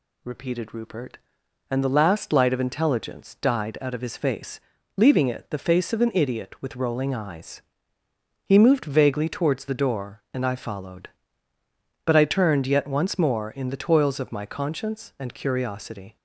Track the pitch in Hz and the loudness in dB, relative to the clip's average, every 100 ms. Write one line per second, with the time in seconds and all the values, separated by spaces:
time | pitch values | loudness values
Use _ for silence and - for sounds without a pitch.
0 | _ _ 123 120 127 120 110 117 110 110 | _ _ -12 -10 -6 -6 -6 -8 -10 -10
1 | 127 - _ _ _ _ _ 135 135 139 | -12 -16 _ _ _ _ _ 0 2 4
2 | 160 208 - 143 127 123 127 139 160 120 | 4 2 2 2 4 2 -2 0 0 0
3 | - - - - 135 117 107 107 131 123 | -4 -14 -18 -4 -2 -2 -4 -6 -8 -6
4 | 120 - 139 113 - - _ _ _ - | -8 -4 -4 -4 -8 -18 _ _ _ 4
5 | 247 214 131 113 _ 147 - 170 - 214 | 6 6 2 -2 _ -6 2 0 2 0
6 | 240 185 135 113 98 - 135 123 123 120 | 2 2 0 -2 -8 -10 -10 -4 -4 -2
7 | 135 123 104 82 - - _ _ _ _ | -4 -4 -6 -12 -14 -20 _ _ _ _
8 | _ _ _ _ _ 196 233 277 151 139 | _ _ _ _ _ 8 8 6 2 4
9 | 147 143 160 - 165 135 - 127 139 110 | 4 2 -4 0 0 0 -4 -2 0 -2
10 | 101 104 _ 127 127 127 - 101 95 92 | -6 -14 _ -4 -2 -4 -6 -8 -8 -14
11 | - _ _ _ _ _ _ _ _ _ | -18 _ _ _ _ _ _ _ _ _
12 | - 156 151 - 175 143 131 139 147 139 | 2 4 4 2 2 2 2 -2 0 -2
13 | 180 - 151 113 107 135 127 135 - 160 | -2 0 0 0 -4 -6 -6 -6 2 2
14 | 143 135 127 104 104 - 143 160 214 220 | 2 -2 -8 -8 -8 -6 -6 -4 -6 -6
15 | - _ 127 - 143 127 120 101 - 101 | -12 _ -10 -6 -4 -2 -4 -6 -12 -14
16 | 98 _ | -14 _